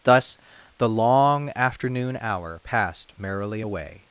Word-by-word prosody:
Thus 125 0 +6 0.4
the 120 - +2
long 135 +6 +4
afternoon 125 0 -1
hour 85 -7 -6
passed - - -2
merrily 100 +2 -6
away. 105 -3 -9
120 Hz, 115 wpm, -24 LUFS, 100-130 Hz, 0.4 s, Thus